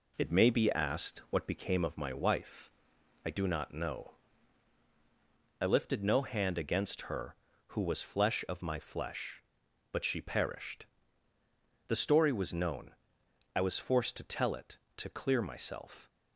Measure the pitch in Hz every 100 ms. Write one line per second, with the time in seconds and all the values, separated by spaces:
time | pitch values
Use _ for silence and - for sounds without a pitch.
0 | _ - 73 87 117 120 110 78 73 78
1 | - - - 95 - 82 - 90 82 80
2 | 69 67 92 82 - - - _ _ _
3 | _ _ - 90 95 80 - 76 82 60
4 | - - _ _ _ _ _ _ _ _
5 | _ _ _ _ _ _ 92 123 - 123
6 | 98 120 131 110 95 85 76 90 101 -
7 | - 65 60 - _ _ _ - 87 82
8 | - 98 107 - - 90 82 76 - 85
9 | 62 - - - _ _ _ _ _ 95
10 | - - - 110 82 - - - - _
11 | _ _ _ _ _ _ _ _ _ 117
12 | - 151 156 113 90 85 87 67 - -
13 | _ _ _ _ _ 95 95 - - 127
14 | 117 - - - 123 65 - - _ -
15 | - - - 131 90 60 - - - -
16 | - _ _